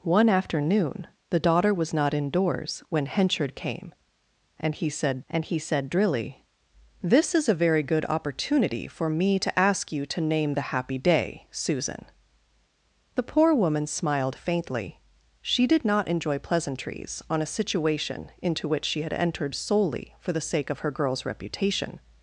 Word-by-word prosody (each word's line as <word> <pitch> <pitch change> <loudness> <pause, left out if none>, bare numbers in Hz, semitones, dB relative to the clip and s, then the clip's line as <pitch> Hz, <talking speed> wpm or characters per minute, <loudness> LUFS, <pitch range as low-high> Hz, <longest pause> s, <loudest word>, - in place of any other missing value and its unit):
One 200 +6 +6
afternoon 185 0 +1 0.2
the 170 - +2
daughter 175 +5 +4
was 165 -2 -2
not 145 -1 +2
indoors 165 +2 -1
when 155 -3 0
Henchard 185 -4 +1
came, - - -7 0.7
and 155 +1 -1
he 155 +1 -2
said 140 -3 -2
and 165 0 -1
he 165 0 -2
said 145 -3 -2
drily, 170 - 0 0.6
"This 265 - +4
is 315 -6 +3
a 185 -6 +3
very 160 -2 +4
good 155 +3 0
opportunity 160 - 0
for 165 -2 -4
me 190 +5 +2
to 185 - -1
ask 195 -3 +3
you 140 -2 -2
to 145 +5 -4
name 155 -2 +1
the 140 0 -3
happy 130 0 -2
day, 165 +4 +1
Susan." - - -3 1.1
The 250 - +1
poor 315 +5 +5
woman 155 - +2
smiled 140 -4 -1
faintly; 130 - -4 0.4
she 250 - +3
did 320 -6 +3
not 205 -1 +2
enjoy 160 -4 -1
pleasantries 140 -6 -4
on 160 -1 +1
a 155 - -4
situation 160 -8 -1
into 165 -3 -1
which 155 -1 -1
she 155 - 0
had 155 0 -4
entered 165 -5 -1
solely 205 -5 0
for 175 - -3
the 160 - -2
sake 150 -5 -1
of 145 - -4
her 150 - -1
girl's 135 -2 -2
reputation. 195 -1 -3
160 Hz, 160 wpm, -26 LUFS, 150-185 Hz, 1.1 s, One